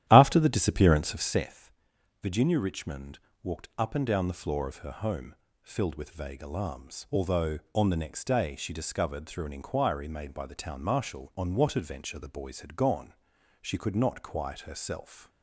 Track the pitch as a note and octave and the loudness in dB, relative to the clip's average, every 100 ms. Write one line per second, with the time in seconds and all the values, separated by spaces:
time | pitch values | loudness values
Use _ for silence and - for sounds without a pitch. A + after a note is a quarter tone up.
0 | _ A#2 C#3 E3+ D3+ G#2 - - F#2+ D2+ | _ 10 10 6 4 4 0 8 8 8
1 | - - - - - - - _ _ _ | 2 -6 -2 -2 -4 -14 -20 _ _ _
2 | _ _ G#2 F#2+ D3 E3 F#2+ - - C#2 | _ _ -2 2 2 2 0 -4 -10 -10
3 | C#2 C#2 _ _ F#2 E2+ - - A2+ D3 | -10 -16 _ _ -8 -8 -8 -6 -2 -2
4 | B2+ G2 F2+ F2 - D2 C2+ - D2 - | 0 2 0 -2 -4 -2 -2 -6 -12 -6
5 | A2 E2 B1 - _ _ - - F#2 D2 | -4 -4 -8 -20 _ _ -8 -2 -2 -2
6 | D2 D#2+ C#2+ C#2 C#2+ E2+ F#2+ C2 C2 - | -10 -10 -10 -10 -8 -4 -4 -6 -14 -18
7 | - G2+ F2+ F2 E2 D#2 _ - G2+ E2+ | -2 0 2 2 2 -2 _ 2 4 2
8 | D2+ - - B2 D#2+ C2+ - D#2+ - - | -2 -6 -2 0 0 -6 -8 -8 -6 -2
9 | E2 C#2+ D#2 - D2+ C#2+ - C3+ B2+ D2 | -2 -2 -8 -8 -6 -8 -6 -2 0 -2
10 | D2 D2+ D2 C#2+ C#2 D2 E2 C2+ E2 C3+ | -6 -8 -8 -10 -10 -10 -10 -6 -2 -2
11 | - C2+ C2+ - F2+ F#2+ C#3+ B2+ D2+ C2+ | -4 -12 -12 -6 -2 0 0 0 -6 -10
12 | - D#2 C#2+ C#2 C2+ - C#2+ D#2+ C3 D#2+ | -10 -12 -12 -10 -10 -12 -14 -2 0 0
13 | B1+ _ _ _ _ _ - F2+ A2+ G2+ | -8 _ _ _ _ _ -8 -4 -2 0
14 | B2+ - - E2 C#2+ C#2+ - D2 - E2+ | 0 -2 -10 -6 -6 -8 -14 -12 -8 -10
15 | - - - _ | -10 -20 -20 _